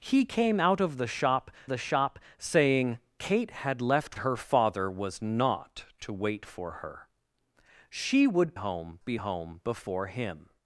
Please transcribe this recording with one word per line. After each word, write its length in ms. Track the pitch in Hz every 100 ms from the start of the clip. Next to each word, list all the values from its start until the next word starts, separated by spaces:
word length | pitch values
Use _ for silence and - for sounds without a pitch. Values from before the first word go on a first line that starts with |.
He 240 | - 269
came 340 | 254 - 233 208
out 220 | 170 190
of 160 | 185 131
the 100 | 120
shop 420 | - 139 131 - - -
the 100 | 127
shop 400 | - 143 135 - - _
saying 600 | - 165 143 135 127 117 _ _
Kate 320 | - 208 233
had 320 | - 139 127
left 340 | 123 139 - -
her 180 | 135 123
father 520 | - 131 110 95 95
was 320 | 92 101 -
not 640 | 110 113 131 92 - - - _
to 100 | -
wait 340 | 98 104 107 -
for 240 | - 87
her 360 | - 80 73 - _ _ _ _ _ _ - _
she 360 | - - 269 277
would 300 | 175 170
home 440 | - 101 87 82 85
be 200 | - 113
home 440 | 101 90 82 82
before 440 | 117 113 - 92 95
him. 420 | 117 113 78 73 _